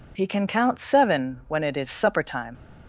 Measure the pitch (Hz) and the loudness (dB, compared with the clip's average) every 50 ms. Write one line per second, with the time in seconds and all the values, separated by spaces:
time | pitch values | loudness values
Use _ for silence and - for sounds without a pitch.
0 | - - - - 190 190 - 202 202 190 - 220 240 247 - - - - - 277 | -20 -14 -4 -4 -4 -2 0 -2 -2 0 0 2 2 2 0 -2 0 4 6 6
1 | 277 214 165 139 131 131 - - - - 156 156 156 147 139 143 135 - - - | 6 6 2 0 0 -4 -6 -10 -8 -4 -4 -2 -2 -2 -2 -4 -4 -4 -2 0
2 | - 208 - 170 147 - - 127 117 117 120 - - - - - - | 0 2 2 0 -4 -2 -8 -8 -10 -10 -16 -18 -20 -20 -20 -20 -20